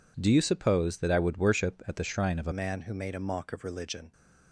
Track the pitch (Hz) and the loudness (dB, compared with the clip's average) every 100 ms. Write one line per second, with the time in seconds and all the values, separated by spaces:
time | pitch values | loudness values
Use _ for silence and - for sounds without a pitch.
0 | _ - 95 139 - 170 - 95 85 - | _ 0 4 4 4 0 4 4 2 0
1 | 87 87 87 90 98 107 92 - - - | 2 4 2 2 2 4 0 -4 -10 -8
2 | 87 - 95 85 80 92 95 95 87 98 | -6 -2 0 0 -4 -4 -4 -6 -8 -6
3 | 95 92 98 92 - 87 95 90 85 87 | -6 -6 -4 -4 -6 -10 -8 -8 -8 -10
4 | 82 _ _ _ _ | -12 _ _ _ _